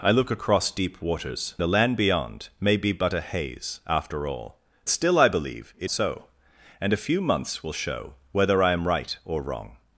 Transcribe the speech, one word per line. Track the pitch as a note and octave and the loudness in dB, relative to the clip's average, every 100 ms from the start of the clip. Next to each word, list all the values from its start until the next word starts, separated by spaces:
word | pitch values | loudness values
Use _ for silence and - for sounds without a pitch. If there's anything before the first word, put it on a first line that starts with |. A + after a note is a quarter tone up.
I | G2 | 4
look | A#2 B2+ | 4 2
across | A2 - G2 - | -4 2 2 2
deep | - F2+ - | -2 -4 -2
waters, | E2 D#2+ - B1+ - - | -4 -2 -4 -8 -10 -2
The | E2+ | 2
land | G2+ A#2+ A2+ | 4 2 2
beyond | G2 F2 A#1+ A1 - _ | 2 2 -2 -12 -20 _
may | G2+ G#2 | 2 2
be | G2+ | 2
but | F2+ F2+ | 0 0
a | F2+ | -2
haze | - F2+ C#2 B1 - - - | -4 -6 -4 -8 -12 -12 -2
after | D#2+ - D2+ D2 | -2 -2 -6 -4
all. | B1+ A1 - _ _ - | -6 -10 -18 _ _ -4
Still | - E3 F3 | 0 2 6
I | B2+ | 6
believe | F2 C#2 A#1 A1+ _ | 4 -2 -8 -14 _
it | F#2 | -8
so, | - G2 C2 - _ _ _ - - | -2 -2 -4 -14 _ _ _ -20 -6
and | G2+ | -2
a | G#2 | -2
few | - F3+ | 0 -2
months | F3 D#2+ B1+ - | 0 -2 -2 -8
will | D#2+ | -8
show | - - B1 - - _ | -8 -6 -8 -10 -18 _
whether | G2 G2 F#2+ | 2 4 6
I | F#2 | 4
am | F2 E2+ | 4 2
right | E2 - - - | 0 -2 -12 -6
or | D#2+ | -6
wrong.' | C2+ A#1+ G#1 - _ | -4 -8 -10 -18 _